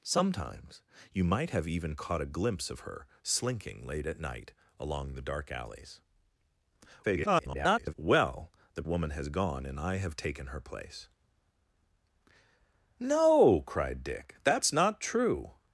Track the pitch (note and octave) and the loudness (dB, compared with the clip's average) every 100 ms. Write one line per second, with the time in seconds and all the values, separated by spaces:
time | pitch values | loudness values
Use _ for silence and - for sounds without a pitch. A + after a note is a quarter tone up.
0 | - - G3 F3+ B1+ - - - _ - | 2 2 2 0 -6 -10 -18 -20 _ -20
1 | - - F2 G#2 E3+ F2+ D#2+ E2 D#2+ D2 | -6 0 2 2 2 -2 -2 -4 -4 -6
2 | - E2+ C#2+ D2+ A2+ F#2 - A#1+ - - | -4 -4 -4 -2 -2 -2 -6 -8 -12 -14
3 | - _ - - B2 A#2+ - G1+ A#1+ D2+ | -16 _ -4 -2 -2 -4 -8 -12 -8 -6
4 | D2 D#2 D2+ A#1 - _ _ _ C#2+ D2 | -6 -6 -8 -10 -14 _ _ _ -6 -6
5 | C#2 C2 C2 C#2+ C#2+ B1 A#1 G#1 - - | -6 -8 -6 -8 -6 -10 -10 -14 -18 -20
6 | _ _ _ _ _ _ _ _ - - | _ _ _ _ _ _ _ _ -20 -4
7 | - G2 G#3 F3 - - F3 A3 - - | 0 0 4 2 2 -2 0 0 -2 -6
8 | D#2+ D#2+ F#2+ - D2+ _ _ - D#2 F2 | 2 4 4 -2 -14 _ _ -10 -2 -2
9 | D2+ D2 C#2+ D#2+ F#2+ C2+ C2+ C#2 E2+ F#2+ | -2 -4 -4 -2 -2 -4 -8 -6 -4 -4
10 | F#2 - D#2 C#2+ C2 C2+ - G1+ - - | -6 -6 -8 -6 -10 -12 -10 -12 -12 -16
11 | - _ _ _ _ _ _ _ _ _ | -20 _ _ _ _ _ _ _ _ _
12 | _ _ _ - _ _ _ _ _ _ | _ _ _ -20 _ _ _ _ _ _
13 | B3 D4+ D#4+ D#4 F3 E2+ - F#2 C2+ B1+ | 0 6 8 10 10 8 2 -4 -2 -4
14 | C2 - - - - A#3+ - D3 G3 G#3+ | -8 -8 -10 -2 2 2 2 4 2 0
15 | - A3+ A#3 A#2+ A2 - _ | -2 0 2 0 -6 -18 _